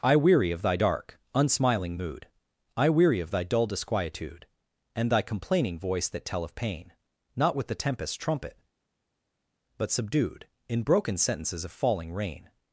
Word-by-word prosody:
I 130 +3 +7
weary 150 - +6
of 85 +2 -6
thy 90 -4 +2
dark, - - -1 0.2
unsmiling 125 -10 +3
mood, 85 -5 -8 0.5
I 145 +6 +5
weary 165 - +5
of 85 -2 -6
thy 90 -3 0
dull 115 +6 +1
disquietude, 100 -4 -4 0.5
And 115 +1 0
thy 110 -2 +5
complaining 105 - -1
voice 90 0 -1
that - - -8
tell 85 -2 -4
of 85 - -15
pain, 90 -7 -6 0.4
Not - - +3
with - - -4
the - - -4
tempest's 140 -3 -3
trumpet, 160 -4 -4 1.2
but - - -2
subdued 125 +3 -1 0.2
In 115 0 -1
broken 110 - +2
sentences - - 0
of - - -9
falling 80 0 -1
rain. 95 -3 -6
105 Hz, 160 wpm, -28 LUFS, 90-135 Hz, 1.2 s, I